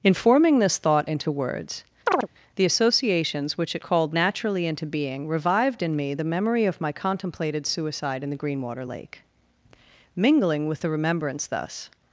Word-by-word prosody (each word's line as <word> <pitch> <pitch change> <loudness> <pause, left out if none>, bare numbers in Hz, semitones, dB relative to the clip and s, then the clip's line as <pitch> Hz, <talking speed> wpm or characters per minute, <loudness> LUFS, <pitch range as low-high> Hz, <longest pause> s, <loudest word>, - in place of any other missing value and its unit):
In 195 -2 +6
forming 280 - +6
this 195 -7 +3
thought 150 -1 +3
into 155 0 -3
words, 140 -4 -5 0.7
the 190 - +3
associations 175 - +2
which 170 -2 -3
it - - -8
called 160 -3 +1
naturally 185 +2 +1
into 160 -1 -4
being 145 -1 -5
revived 180 - +1
in 160 -2 -1
me 140 -1 -3
the 160 - -4
memory 210 +8 +1
of 185 -4 -2
my 150 -2 -2
contemplated 165 -5 -4
suicide 145 -4 -3
in 140 - -5
the 145 - -5
Greenwater 130 -3 -6
lake. 125 - -13 0.9
Mingling 180 - +3
with 155 -2 -4
the 170 - -2
remembrance 155 -2 -2
thus - - -7
160 Hz, 160 wpm, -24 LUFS, 150-190 Hz, 0.9 s, In